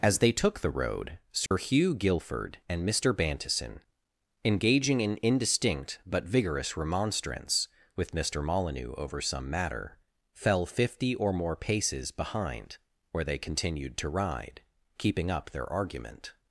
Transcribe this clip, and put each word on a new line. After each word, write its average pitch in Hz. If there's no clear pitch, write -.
As 101
they 117
took -
the 78
road, 57
Sir -
Hugh 160
Guilford 92
and 85
Mister 107
Bantison, 69
engaging 120
in 107
indistinct 113
but 87
vigorous 85
remonstrance 82
with -
Mister 76
Molyneux 73
over 71
some 65
matter, 151
fell 92
fifty 123
or 104
more 85
paces 90
behind, 69
where 82
they 71
continued 73
to 76
ride, 80
keeping 92
up 82
their 65
argument. 76